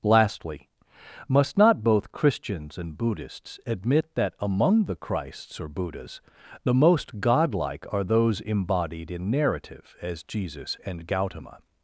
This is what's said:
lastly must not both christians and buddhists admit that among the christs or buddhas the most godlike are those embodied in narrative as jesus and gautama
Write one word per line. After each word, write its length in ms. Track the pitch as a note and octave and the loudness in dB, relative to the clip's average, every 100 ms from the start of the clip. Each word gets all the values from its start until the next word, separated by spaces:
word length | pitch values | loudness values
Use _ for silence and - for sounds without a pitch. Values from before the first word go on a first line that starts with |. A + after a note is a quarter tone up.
lastly 640 | G#2+ A2+ A2 - E2 D2 _ _ _ - - - - | 6 4 4 0 -10 -10 _ _ _ -20 -20 -20 2
must 300 | C3 C#3 - | 2 2 4
not 260 | A3 D#3 | 4 6
both 280 | A2+ G#2+ - | 4 2 2
christians 680 | - D3 - - F2 D2+ - | 2 2 2 -6 -6 -6 -8
and 200 | E2+ D2+ | -8 -2
buddhists 600 | A#2 E2+ - - - - | -2 -2 -8 -14 -18 -14
admit 480 | - G#2 G#2 C#3+ - | -6 -4 2 2 0
that 180 | - G2 _ | -2 -2 _
among 460 | G#2 F#2+ C3+ A3 | -2 2 4 4
the 100 | F#3 | 2
christs 640 | F2+ - F2 C#2 - - - | -4 -4 -4 -4 -14 -16 -10
or 80 | D#2 | -8
buddhas 540 | D2+ F2 C#2+ B1+ - _ _ - - | -4 -4 -6 -14 -16 _ _ -20 -6
the 100 | - | 0
most 460 | B2+ D#3 F3 - G#2 | 4 6 4 -2 -2
godlike 640 | A#2 B2+ D#3+ G2 C#2+ D2 - | 2 2 2 0 -4 -6 -4
are 120 | G2+ | -4
those 360 | F#2 A2+ A2+ G2+ | 2 2 4 0
embodied 680 | - G#2 F2+ F#2 E2+ E2 D#2+ | -2 -2 2 0 0 -6 -8
in 180 | F2 F#2 | -6 -2
narrative 680 | C3+ D3 F2+ - D2+ _ - | 0 0 -2 -8 -18 _ -10
as 220 | F2 E2 | -8 -8
jesus 540 | - G#2+ F2 D2+ C#2 - - | -6 -6 -6 -8 -12 -10 -8
and 200 | F2 D#2+ | -8 -4
gautama 540 | F#2+ G2 - A#1+ A1 _ _ | -2 -2 -6 -14 -20 _ _